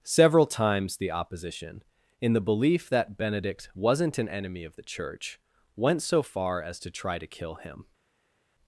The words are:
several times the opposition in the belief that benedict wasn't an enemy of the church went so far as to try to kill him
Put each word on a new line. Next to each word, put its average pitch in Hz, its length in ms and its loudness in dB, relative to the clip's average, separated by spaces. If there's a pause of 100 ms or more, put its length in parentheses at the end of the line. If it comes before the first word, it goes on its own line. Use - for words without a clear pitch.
several 160 440 8
times 101 500 0
the 92 140 -4
opposition 85 720 -8 (360)
in 117 140 2
the 113 80 4
belief 113 480 2
that 117 280 0
benedict 104 580 -4
wasn't 139 420 2
an 113 120 -2
enemy 90 360 -8
of 80 120 -16
the 87 80 -18
church - 560 -10 (360)
went 147 280 0
so 160 200 2
far 92 400 -2
as 87 180 -10
to 87 100 -10
try 87 280 -6
to 82 80 -12
kill 80 280 -10
him - 320 -16 (800)